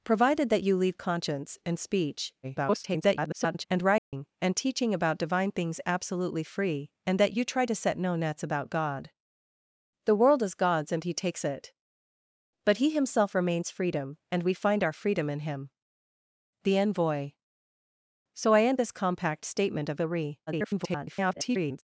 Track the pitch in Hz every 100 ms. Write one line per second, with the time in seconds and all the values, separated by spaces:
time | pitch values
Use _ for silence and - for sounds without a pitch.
0 | - 214 247 302 254 208 190 185 185 175
1 | - 170 165 143 139 - - 170 - 196
2 | 151 - - _ 131 135 139 214 - 170
3 | 196 185 151 - 165 165 - 180 185 214
4 | _ 135 143 _ 185 180 262 254 233 185
5 | 165 156 160 180 196 196 165 160 - 180
6 | - 180 180 160 156 - 196 156 147 _
7 | - 190 202 196 247 262 247 220 185 160
8 | 180 170 160 151 151 147 - 165 156 139
9 | 151 _ _ _ _ _ _ _ _ _
10 | - 208 254 285 202 - 180 165 151 165
11 | 170 165 185 - 156 139 - _ _ _
12 | _ _ _ _ _ _ - 208 285 311
13 | 269 233 202 190 180 170 175 - 180 151
14 | 135 156 _ 180 175 185 208 208 170 -
15 | 208 190 147 147 151 139 139 _ _ _
16 | _ _ _ _ _ _ 196 190 208 190
17 | 165 147 143 _ _ _ _ _ _ _
18 | _ _ _ - 226 214 233 262 233 -
19 | 190 180 175 151 - - 196 - 151 151
20 | 165 170 151 147 - 160 - 196 170 165
21 | 160 - 190 - - 247 151 127 _